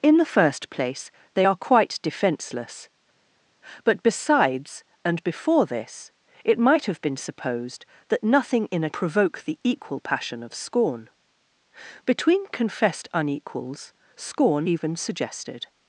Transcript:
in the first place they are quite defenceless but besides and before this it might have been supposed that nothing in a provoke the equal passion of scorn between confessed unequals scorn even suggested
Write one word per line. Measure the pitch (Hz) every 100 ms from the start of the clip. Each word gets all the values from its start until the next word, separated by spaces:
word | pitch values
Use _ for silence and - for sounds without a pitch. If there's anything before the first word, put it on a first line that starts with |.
in | 302 320
the |
first | 330 226 160 - -
place | - 127 135 - _ _
they | -
are | 185 185
quite | - 240 202 -
defenceless | 156 - 196 151 - 123 117 - - _ _ _ _ _ _ _ - -
but | - 208
besides | 233 - - 294 143 131 143 - _ _
and | 175 170
before | - - - 320
this | 190 120 110 - - _ _ _
it | - 226
might | 240 302 -
have | 165
been | 151 135
supposed | - - 131 120 123 - - _ _
that | -
nothing | 220 269 - 233 214
in | 175
a | 156
provoke | - 175 170 190 -
the | - 156
equal | 240 240 - 139
passion | - 135 - 117
of | 117
scorn | - - 240 208 120 110 _ _ _ _ _ _ - - - -
between | 254 - 381 392
confessed | - 226 - 202 - -
unequals | 170 147 143 - 135 127 143 - _ _ -
scorn | - - 247 147 170
even | 170 160 170
suggested | - 180 113 - - 120 - _